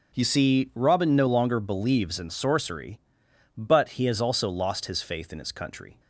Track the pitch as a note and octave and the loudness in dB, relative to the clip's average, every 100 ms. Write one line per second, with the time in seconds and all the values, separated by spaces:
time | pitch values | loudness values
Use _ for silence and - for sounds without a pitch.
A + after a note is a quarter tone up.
0 | _ - A#2+ C#3+ C3+ C3 C3 A#2 C3+ F3 | _ -4 0 2 4 4 0 0 2 4
1 | E3+ C#3+ C3 A#2+ A#2+ A#2 G2+ F#2+ A#2 C3 | 4 4 4 4 2 0 -2 -2 2 0
2 | F2 E2+ E2+ - C3 D#3 - D#2+ B1+ G#2+ | 0 -6 -8 -4 -2 -2 -4 -10 -12 -16
3 | _ _ _ _ _ - A2 D#3 - - | _ _ _ _ _ -14 2 2 2 -2
4 | B2 G#2+ A#2 B2 G#2+ F2+ F#2 G2 - F#2 | -2 0 -2 0 -2 -2 -2 -4 -6 -8
5 | - D#2+ D#2+ D#2+ C2 - E2 - G1+ - | -6 -8 -8 -12 -12 -10 -12 -12 -18 -20